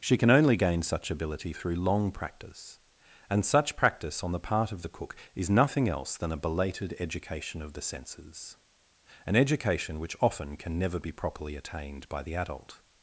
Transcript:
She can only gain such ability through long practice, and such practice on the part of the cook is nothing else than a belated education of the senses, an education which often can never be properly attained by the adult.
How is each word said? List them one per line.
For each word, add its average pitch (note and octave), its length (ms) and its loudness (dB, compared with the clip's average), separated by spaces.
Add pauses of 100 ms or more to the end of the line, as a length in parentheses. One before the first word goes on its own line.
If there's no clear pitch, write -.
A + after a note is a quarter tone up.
She B2+ 160 4
can A#2 140 6
only C3+ 260 8
gain F2 240 4
such - 300 -2
ability D#2 420 -4
through F2 220 -2
long F#2+ 360 2
practice, - 680 -12 (500)
and G2+ 160 2
such - 320 2
practice - 480 0
on F2 80 -4
the F2 80 -2
part G#2+ 320 0
of F2 120 -8
the E2+ 120 -8
cook - 220 -12 (180)
is F2+ 160 -2
nothing B2+ 380 4
else C#2 280 -4
than E2 140 -4
a D#2 60 -2
belated E2+ 640 -2
education D#2+ 600 -6
of D2+ 120 -10
the D2 80 -10
senses, - 760 -12 (720)
an F#2 80 2
education A2 640 2
which E2 220 -6
often D2 360 0
can E2+ 220 -4
never F2 220 0
be D#2+ 100 -6
properly D2+ 460 -6
attained C#2+ 520 -10
by C#2+ 140 -6
the D#2+ 140 -6
adult. D#2+ 420 -8 (240)